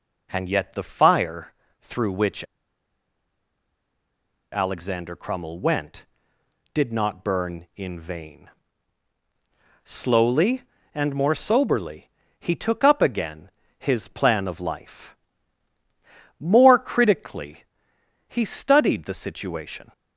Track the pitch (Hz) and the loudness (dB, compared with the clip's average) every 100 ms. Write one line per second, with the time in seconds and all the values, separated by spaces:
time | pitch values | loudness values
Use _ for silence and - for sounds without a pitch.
0 | _ _ _ 92 92 95 - - - - | _ _ _ -6 -2 -2 -2 -8 -10 4
1 | 160 170 85 82 - _ _ _ _ - | 4 4 -2 -8 -16 _ _ _ _ -4
2 | 110 92 101 - - _ _ _ _ _ | -2 0 -2 -2 -14 _ _ _ _ _
3 | _ _ _ _ _ _ _ _ _ _ | _ _ _ _ _ _ _ _ _ _
4 | _ _ _ _ _ 104 95 92 90 90 | _ _ _ _ _ -4 -2 -4 -6 -6
5 | 85 87 - 92 82 85 135 135 73 - | -6 -12 -8 -6 -6 -4 -2 -2 -4 -20
6 | _ _ _ _ _ _ _ 151 123 113 | _ _ _ _ _ _ _ -4 -2 0
7 | 104 90 104 95 90 85 85 - 95 87 | -2 -2 -2 -2 -2 -8 -14 -10 -10 -10
8 | 82 87 78 71 - _ _ _ _ _ | -8 -10 -10 -18 -20 _ _ _ _ _
9 | _ _ _ _ _ _ _ _ - - | _ _ _ _ _ _ _ _ -16 -8
10 | 131 120 117 127 208 254 _ _ _ 147 | 2 4 4 2 0 -2 _ _ _ -4
11 | 147 139 139 156 - 233 247 123 82 78 | -2 0 0 -2 0 0 2 -2 -4 -12
12 | _ _ _ _ - 170 - 220 277 294 | _ _ _ _ -6 -4 -2 2 4 4
13 | 151 101 80 78 80 _ _ _ - 120 | 0 0 -8 -10 -20 _ _ _ -2 -2
14 | - - 131 107 95 85 87 78 - - | -4 0 2 2 -2 -4 -6 -6 -12 -20
15 | - _ _ _ _ _ _ _ _ _ | -20 _ _ _ _ _ _ _ _ _
16 | _ - _ _ 160 220 262 247 - - | _ -20 _ _ 4 8 8 8 2 2
17 | 226 190 - 87 73 78 _ _ _ _ | 2 2 -2 -10 -10 -14 _ _ _ _
18 | _ _ _ - 220 - - 285 226 104 | _ _ _ -6 -4 -6 4 4 4 -2
19 | 78 92 101 - 98 82 78 - - _ | -6 -8 -8 -8 -8 -8 -10 -16 -18 _
20 | _ | _